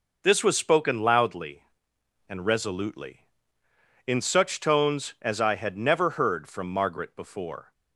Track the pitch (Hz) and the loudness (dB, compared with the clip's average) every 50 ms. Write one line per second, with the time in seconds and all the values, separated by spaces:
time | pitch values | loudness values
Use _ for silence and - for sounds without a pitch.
0 | _ _ _ _ _ 185 202 196 - 208 151 - - - 165 156 156 147 127 110 | _ _ _ _ _ 4 4 6 4 2 2 2 4 4 4 4 4 2 -2 2
1 | 107 117 117 120 120 110 92 87 82 73 71 71 _ _ _ _ _ _ _ _ | 4 4 6 6 4 2 -2 -8 -12 -12 -14 -18 _ _ _ _ _ _ _ _
2 | _ _ _ _ _ _ 101 92 90 104 113 113 - 107 92 92 101 107 - - | _ _ _ _ _ _ -12 -4 0 0 0 0 0 -6 -4 -4 -6 -8 -8 -10
3 | 71 65 65 _ _ _ _ _ _ _ _ _ _ _ _ _ _ _ _ _ | -14 -14 -16 _ _ _ _ _ _ _ _ _ _ _ _ _ _ _ _ _
4 | _ - 123 127 - - - 180 190 185 - - - 160 151 147 147 147 147 143 | _ -2 -2 -2 -2 2 2 2 2 2 -4 -4 0 2 2 4 2 0 -2 -4
5 | - - - _ - 113 107 101 113 107 104 92 113 104 92 101 113 139 165 175 | -8 -12 -14 _ -6 -4 -2 0 0 0 0 -2 -4 -8 -6 -2 0 0 2 2
6 | 180 165 - - 139 110 90 78 73 - - 101 92 90 92 98 98 95 82 85 | 0 -2 -2 -2 -2 -2 -2 -4 -8 -12 -10 -8 -8 -4 -2 -2 -2 -2 -2 -6
7 | 82 - _ - 90 - - 104 90 82 71 - - _ _ _ _ _ _ | -12 -12 _ -16 -16 -12 -10 -10 -10 -10 -10 -14 -16 _ _ _ _ _ _